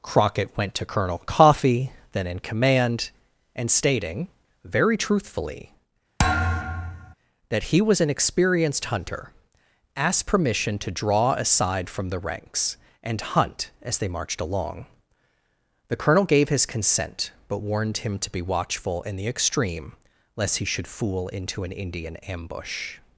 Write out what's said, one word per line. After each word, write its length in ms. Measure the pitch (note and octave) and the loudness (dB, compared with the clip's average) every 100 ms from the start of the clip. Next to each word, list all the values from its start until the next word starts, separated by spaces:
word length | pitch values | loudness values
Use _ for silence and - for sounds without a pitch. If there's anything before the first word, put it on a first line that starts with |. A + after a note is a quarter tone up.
Crockett 540 | - B2 G#2 - G2 - | 2 4 4 2 -2 -2
went 160 | G2+ | -2
to 100 | - | -2
Colonel 340 | - G#2+ F#2 E2+ | -4 -2 0 -2
Coffee, 720 | - - D#3 C#3+ C3+ A#2+ C3 - - | -4 8 10 10 4 2 -2 -8 -8
then 160 | G2+ F2+ | -6 -4
in 120 | F2+ | -6
command, 720 | - A2 C3 C3 B2 A#2 - _ _ _ _ | -6 2 4 4 2 0 -6 _ _ _ _
and 140 | - A#2+ | -6 -2
stating, 600 | - C#3+ B2+ F2 F#2 F3+ _ _ _ | 2 2 0 -2 -6 -8 _ _ _
very 340 | - - G3 A3 | -4 2 2 2
truthfully, 800 | - G#3 - - D2+ - - _ _ _ _ _ - F#5 E2+ - - - - - - - _ _ _ | 0 0 0 -6 -6 -8 -16 _ _ _ _ _ 2 4 0 -2 -4 -8 -10 -14 -18 -20 _ _ _
that 160 | A2 | -2
he 160 | - E3 | 4 4
was 180 | G#3+ G3 | 4 4
an 80 | D#3 | 2
experienced 760 | C3+ - - F#3 F3+ D#3 C3+ | 0 0 2 2 4 0 -2
hunter, 480 | - G#2+ - - - - _ _ _ _ _ - | -4 -4 -4 -10 -12 -20 _ _ _ _ _ -4
asked 280 | C#3+ - | -2 -2
permission 540 | - G3 C#3+ G#2 - G2+ | 2 2 4 2 -2 -2
to 120 | - | -4
draw 420 | E2+ G#2 G#2 B2 | -2 2 4 4
aside 560 | - - - F#2 F#2+ F2+ | 2 2 2 2 0 -4
from 200 | - F#2 | -6 -4
the 100 | F#2 | -4
ranks, 580 | E2+ D#2+ - - - - _ _ | -4 -8 -8 -6 -4 -6 _ _
and 180 | - A2+ | -6 -6
hunt 500 | - E3 B2 - - _ | 0 0 0 -4 -12 _
as 160 | - - | -6 -4
they 100 | G2 | -2
marched 320 | E2+ E2+ - | -4 -6 -6
along. 460 | E2 G2 D#2+ - - _ _ _ _ _ _ _ _ _ _ | -2 -2 -4 -8 -14 _ _ _ _ _ _ _ _ _ _
The 80 | A#2 | 0
Colonel 280 | - E3 | 4 4
gave 240 | F#3+ C#3+ D3 | 6 4 4
his 160 | C#3 | 2
consent, 680 | - A#2 G2+ - - - - - _ | 0 0 0 0 -4 -6 -8 -10 _
but 100 | G2+ | -6
warned 420 | G#2 G#2+ A2 G#2 | -2 -2 0 -2
him 200 | A2+ G2 | -4 -4
to 120 | - | -4
be 120 | F#2 | -6
watchful 580 | F2 F2+ F2+ - G2+ F2 | -2 -2 -2 -4 -4 -4
in 140 | - F#2+ | -4 -6
the 100 | G#2 | -6
extreme, 680 | - - - G2+ E2 C#2 - _ _ _ - | -2 0 0 -2 -4 -10 -18 _ _ _ -4
lest 220 | G2+ - | -2 -2
he 60 | |
should 220 | G2+ - G2 | -4 -4 -6
fool 400 | - A2 F#2 F#2 | -4 -2 -2 -4
into 340 | G2+ F#2 - | -6 -6 -6
an 80 | F2+ | -6
Indian 460 | F#2 G2 E2+ D#2+ E2 | -6 -6 -6 -8 -10
ambush. 800 | - F2 E2+ D#2 - - - - _ | -8 -8 -8 -10 -8 -10 -10 -12 _